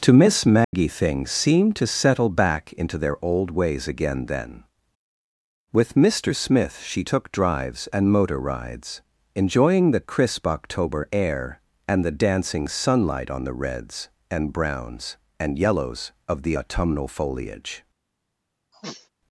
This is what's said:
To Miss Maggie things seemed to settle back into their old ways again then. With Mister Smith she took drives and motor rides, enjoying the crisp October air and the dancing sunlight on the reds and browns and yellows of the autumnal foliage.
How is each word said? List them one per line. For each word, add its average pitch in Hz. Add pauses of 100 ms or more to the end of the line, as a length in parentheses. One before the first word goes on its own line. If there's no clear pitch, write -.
To 131
Miss 175
Maggie 107
things 69
seemed 185
to 135
settle 123
back 85
into 85
their 73
old 87
ways 78
again 69
then. 60 (1080)
With 113
Mister 170
Smith 120
she -
took -
drives 71
and 98
motor 98
rides, 60 (340)
enjoying 151
the 110
crisp -
October 78
air 71 (260)
and 95
the 80
dancing 90
sunlight 78
on 65
the 65
reds 62 (240)
and 78
browns 65 (200)
and 73
yellows 80 (160)
of 76
the 78
autumnal 73
foliage. 62 (1500)